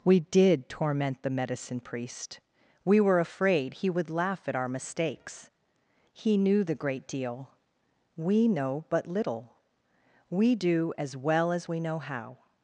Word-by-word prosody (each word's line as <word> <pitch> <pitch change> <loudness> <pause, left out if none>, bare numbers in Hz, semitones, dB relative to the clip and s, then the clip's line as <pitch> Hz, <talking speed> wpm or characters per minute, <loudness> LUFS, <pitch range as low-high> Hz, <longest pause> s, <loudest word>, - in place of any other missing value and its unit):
We 185 0 +7
did 175 -5 +5
torment 140 -3 -2
the 135 - -2
medicine 125 -1 -4
priest. 120 0 -9 0.4
We 200 +4 +6
were 195 -4 +5
afraid 170 -5 +1
he 195 - -1
would 175 -3 -2
laugh 175 +2 -2
at 135 - -2
our 130 0 -1
mistakes. 130 +2 -6 0.6
He 215 -2 +1
knew 195 +1 +4
the 160 -5 -2
great 135 -4 -5
deal. 130 -1 -7 0.7
We 205 +8 +3
know 140 -7 -1
but 165 0 0
little. 125 - -4 0.8
We 220 +8 +4
do 170 -5 +1
as 145 -2 -6
well 160 +5 +2
as 175 -1 -4
we 165 -1 -3
know 160 0 -3
how. 140 -6 -9
160 Hz, 150 wpm, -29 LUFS, 135-185 Hz, 0.8 s, We